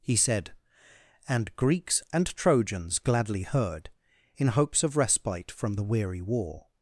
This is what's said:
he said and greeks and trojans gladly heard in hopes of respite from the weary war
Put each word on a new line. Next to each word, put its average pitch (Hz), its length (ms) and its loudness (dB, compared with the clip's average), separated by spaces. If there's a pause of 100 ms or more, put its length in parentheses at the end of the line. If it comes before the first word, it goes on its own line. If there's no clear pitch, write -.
he 127 140 -2
said 107 360 0 (760)
and 117 280 -2
greeks 156 560 0
and 175 140 2 (100)
trojans 104 640 2
gladly 110 440 0
heard 87 480 -2 (460)
in 139 120 2
hopes 143 360 2
of 147 120 -2
respite 104 540 0
from 107 240 -4
the 101 100 -2
weary 98 380 -2
war 95 460 -4 (140)